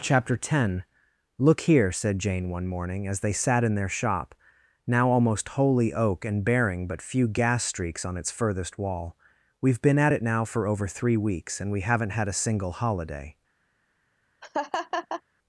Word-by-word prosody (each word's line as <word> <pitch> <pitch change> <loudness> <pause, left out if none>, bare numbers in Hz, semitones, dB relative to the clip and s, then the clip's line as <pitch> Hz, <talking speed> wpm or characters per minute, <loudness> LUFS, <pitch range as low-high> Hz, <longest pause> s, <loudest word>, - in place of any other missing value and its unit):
CHAPTER 130 -4 +3
ten 110 -8 0 0.5
Look 155 +5 +6
here," 140 - +5
said 100 +1 -1
Jane 90 -2 -2
one 90 0 -5
morning 90 +2 -5
as 100 0 -3
they 105 0 -1
sat 120 +4 +2
in 110 -3 +2
their 100 -1 -2
shop, - - -2 0.5
now 120 +1 +4
almost 120 -4 +3
wholly 130 -5 +2
oak 110 -2 0
and 105 -3 -2
bearing 105 -7 +2
but 95 - -7
few 130 -2 0
gas 120 +2 +1
streaks 85 -2 -4
on 90 0 -6
its 90 - -3
furthest 95 -7 -3
wall, 90 -4 -6 0.4
"we've 130 -3 +2
been 145 0 +5
at 150 0 +5
it 140 - +1
now 115 0 +1
for 110 -1 -2
over 105 -1 -1
three 115 +4 0
weeks 105 -6 -3
and 100 +2 -5
we 100 - -2
haven't 115 +1 +1
had 105 0 -2
a 100 - -4
single 100 -4 -1
holiday. 80 - -5
105 Hz, 170 wpm, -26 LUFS, 95-120 Hz, 0.5 s, Look